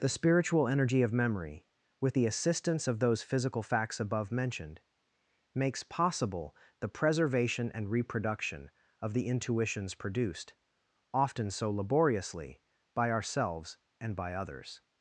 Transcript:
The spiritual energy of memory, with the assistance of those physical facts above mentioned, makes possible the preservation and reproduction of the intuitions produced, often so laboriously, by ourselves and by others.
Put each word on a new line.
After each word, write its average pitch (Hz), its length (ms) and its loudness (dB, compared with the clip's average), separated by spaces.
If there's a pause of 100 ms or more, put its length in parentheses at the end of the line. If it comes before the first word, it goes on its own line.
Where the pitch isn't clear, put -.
The 135 80 0
spiritual 165 580 4
energy 131 360 4
of 110 100 2
memory, 101 540 -2 (320)
with 135 160 0
the 123 120 4
assistance 160 640 0
of 113 140 0
those 120 200 4
physical 127 400 -2
facts 110 380 -2
above 107 320 -2
mentioned, 117 480 -4 (760)
makes 131 300 0
possible 98 720 -2 (240)
the 113 80 -4
preservation 127 880 2
and 104 160 -4
reproduction 95 800 -2 (320)
of 107 120 -4
the 113 120 0
intuitions 113 680 -2
produced, 104 580 -4 (600)
often 131 340 0
so 107 220 -2
laboriously, 101 920 0 (320)
by 117 180 2
ourselves 101 680 -2 (200)
and 110 160 -4
by 90 200 -4
others. - 480 -8 (180)